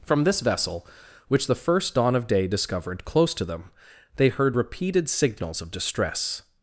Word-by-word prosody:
From 150 -2 +2
this 195 +3 +3
vessel, - - -1 0.4
which 135 0 +2
the 125 - +3
first 180 +4 0
dawn 125 0 +4
of 120 -2 -1
day 95 -5 +2
discovered 90 -2 -3
close 165 +1 +3
to 95 - -3
them, 85 +1 -10 0.4
they 135 -1 +5
heard 135 0 +1
repeated 180 +7 -1
signals 105 - -1
of 80 - -13
distress. - - -2
125 Hz, 170 wpm, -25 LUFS, 95-155 Hz, 0.4 s, they